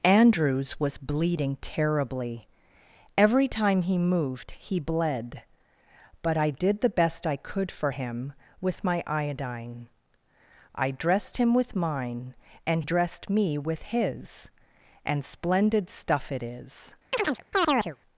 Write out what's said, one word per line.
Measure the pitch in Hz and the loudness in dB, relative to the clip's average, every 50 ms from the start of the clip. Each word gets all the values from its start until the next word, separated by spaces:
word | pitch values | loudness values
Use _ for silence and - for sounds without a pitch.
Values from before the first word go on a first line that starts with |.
| - | 6
Andrews | 220 196 214 233 240 208 165 156 139 131 135 139 - - - | 6 8 8 8 8 6 6 2 2 2 0 -2 -4 -2 0
was | - - - | 0 0 0
bleeding | - 139 131 147 147 170 175 175 156 143 135 139 - | -4 -4 -2 0 0 2 0 2 0 0 -2 -2 -4
terribly | - - - - 156 156 151 151 139 117 135 127 123 120 117 113 - _ _ _ _ _ _ _ _ _ _ - _ - _ | -8 -6 -2 0 0 2 2 0 0 -2 -4 -4 -4 -4 -6 -8 -12 _ _ _ _ _ _ _ _ _ _ -20 _ -6 _
every | - 202 214 233 269 277 | 4 4 6 6 4 2
time | 262 - 220 214 202 196 185 170 | 2 0 0 2 4 4 4 2
he | 175 190 175 | 2 2 2
moved | 175 180 180 175 151 131 131 123 - - | 2 2 2 2 0 0 -4 -6 -10 -14
he | - - - - 190 175 | -16 -18 -6 -4 -4 -2
bled; | 139 160 160 165 165 156 139 120 120 120 - 120 - _ _ _ _ _ _ _ _ _ - - - - - _ - | -2 0 0 0 2 0 0 -2 -4 -8 -10 -14 -18 _ _ _ _ _ _ _ _ _ -20 -20 -20 -20 -20 _ -2
but | 165 160 | 0 0
I | 156 151 156 | 2 0 0
did | 135 - 180 190 208 214 | 0 0 0 0 2 2
the | - 226 | 0 0
best | - - 165 165 - - - | 2 2 2 2 0 -2 -4
I | 170 143 | -4 -4
could | - - - - 196 196 180 | -4 -6 -6 -4 -4 -4 -4
for | - - - 143 | -4 -4 -4 -4
him | 123 131 127 123 117 120 127 143 - - - - _ - | -2 -4 -6 -6 -4 -6 -6 -8 -10 -14 -20 -20 _ -4
with | 185 185 180 - - | -4 -4 -4 -2 -2
my | 185 175 170 - | -2 -2 -2 -4
iodine | - 151 151 151 147 143 127 139 123 120 117 117 120 120 120 120 - _ _ _ _ _ _ _ _ _ _ _ _ - - - _ - | -4 -4 -2 -2 -4 -4 -6 -6 -6 -6 -8 -10 -10 -12 -14 -14 -18 _ _ _ _ _ _ _ _ _ _ _ _ -20 -20 -20 _ -4
I | - 131 139 | -4 -2 -2
dressed | 135 - - 165 180 208 - - - | -2 -2 2 2 2 2 2 -2 0
him | - 240 233 233 | 2 2 4 4
with | 254 247 - - | 2 2 0 -2
mine, | 185 175 165 151 139 127 120 120 120 127 127 - - _ - - - _ | -2 -2 0 -2 -2 -4 -4 -6 -6 -8 -10 -14 -18 _ -20 -20 -8 _
and | - 165 165 | 0 0 0
dressed | 143 131 165 175 175 170 - - - - | 0 0 0 2 2 0 -2 -8 -4 0
me | 196 214 208 170 147 147 | 2 2 2 2 0 -2
with | 139 160 160 - | -2 -4 -4 -4
his, | - - - 240 220 151 123 123 190 - - - - - _ _ _ _ _ _ _ _ _ _ _ | -6 -4 -2 0 0 0 -2 -6 -10 -12 -12 -12 -14 -16 _ _ _ _ _ _ _ _ _ _ _
and | - 147 147 135 | -2 -2 -2 -2
splendid | - - _ - 175 185 190 208 214 220 214 180 - | -4 -6 _ -2 0 2 4 4 4 2 0 0 -2
stuff | - - - - 156 135 - - | -8 -6 0 0 0 0 0 -6
it | 135 127 123 | -6 -6 -6
is. | 117 123 123 123 135 - - - - - _ _ _ - 480 403 - 254 - - _ - 392 349 311 285 240 - 175 139 _ _ _ _ | -8 -8 -12 -12 -12 -12 -10 -12 -12 -14 _ _ _ -2 0 0 0 -2 -4 -8 _ 0 2 2 4 2 2 0 -2 -8 _ _ _ _